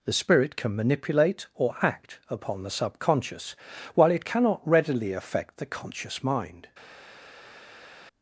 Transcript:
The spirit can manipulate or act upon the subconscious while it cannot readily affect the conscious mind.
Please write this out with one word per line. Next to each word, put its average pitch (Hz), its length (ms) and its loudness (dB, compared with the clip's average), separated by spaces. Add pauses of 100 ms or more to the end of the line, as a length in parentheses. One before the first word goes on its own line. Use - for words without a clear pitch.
The - 80 -2
spirit 147 420 2
can 104 200 -4
manipulate 147 760 2
or 120 300 -2
act - 440 -4
upon 101 360 -6
the 98 80 -8
subconscious - 840 -2 (380)
while 165 160 8
it 170 160 -2
cannot 226 420 0
readily 147 460 4
affect - 440 -4
the 85 100 -8
conscious - 560 -10
mind. 90 460 -6 (1500)